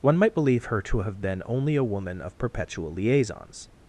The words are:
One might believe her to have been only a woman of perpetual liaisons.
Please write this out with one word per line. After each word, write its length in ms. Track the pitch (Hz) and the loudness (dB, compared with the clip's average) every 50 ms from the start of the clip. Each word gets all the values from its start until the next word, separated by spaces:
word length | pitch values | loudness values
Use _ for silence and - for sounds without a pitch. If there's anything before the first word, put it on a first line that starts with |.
One 160 | - 139 156 | 4 4 4
might 180 | 175 208 226 - | 6 4 4 4
believe 320 | 165 151 135 127 120 - | 2 4 4 4 4 2
her 140 | - 117 104 | -2 -4 -4
to 220 | - - - 113 | 0 0 0 0
have 180 | 95 110 98 101 | 0 -2 -6 -4
been 220 | 98 95 95 92 - | -4 -4 -4 -4 -4
only 320 | - 117 131 139 151 151 | -4 -2 -2 0 0 2
a 80 | 143 131 | 2 0
woman 380 | 113 101 101 95 92 90 92 | 0 -2 -4 -4 -6 -8 -8
of 160 | 67 87 - | -10 -10 -6
perpetual 520 | _ - 120 - - 90 - - 98 82 78 82 | _ -6 -4 -2 -4 -6 -6 -6 -8 -8 -6 -4
liaisons. 720 | 90 98 113 135 143 123 107 - - 50 - - - - - - - - | -2 0 2 4 2 2 0 -4 -12 -14 -20 -20 -20 -20 -20 -20 -20 -20